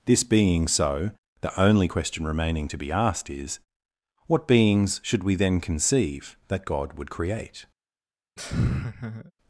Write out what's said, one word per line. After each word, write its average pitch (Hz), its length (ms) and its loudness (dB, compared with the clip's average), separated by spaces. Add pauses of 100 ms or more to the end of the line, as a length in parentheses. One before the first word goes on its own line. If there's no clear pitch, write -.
This 123 180 4
being, 90 440 4
so, 78 440 -2 (300)
the - 180 -6
only 98 280 4
question 82 400 -4
remaining 78 440 -2
to 71 100 -10
be 73 140 -8
asked 107 380 -2
is: 69 300 -10 (680)
'What 160 200 0
beings 104 560 4
should 101 200 -2
we 95 120 2
then 92 240 2
conceive 78 760 -2 (120)
that 95 180 -4
God 71 280 -4
would - 180 -12
create?' - 540 -8 (1900)